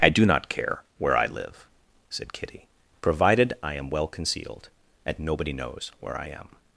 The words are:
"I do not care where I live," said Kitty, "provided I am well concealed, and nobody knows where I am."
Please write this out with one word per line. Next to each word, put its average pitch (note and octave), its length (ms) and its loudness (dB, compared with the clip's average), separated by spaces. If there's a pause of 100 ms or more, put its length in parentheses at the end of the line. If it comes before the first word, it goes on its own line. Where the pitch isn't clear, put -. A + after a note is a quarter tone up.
"I E2 80 8
do G#2 160 6
not F2 240 2
care - 340 -4 (140)
where C#2+ 180 2
I A1+ 120 2
live," - 380 -10 (440)
said - 240 -10
Kitty, - 320 -12 (360)
"provided G2+ 600 4
I D2 140 -6
am C#2 160 -8
well D#2 180 0
concealed, - 640 -8 (360)
and D2+ 140 -4
nobody D#2 320 -2
knows B1+ 480 -8
where - 180 -8
I D2 100 -8
am." - 240 -14 (260)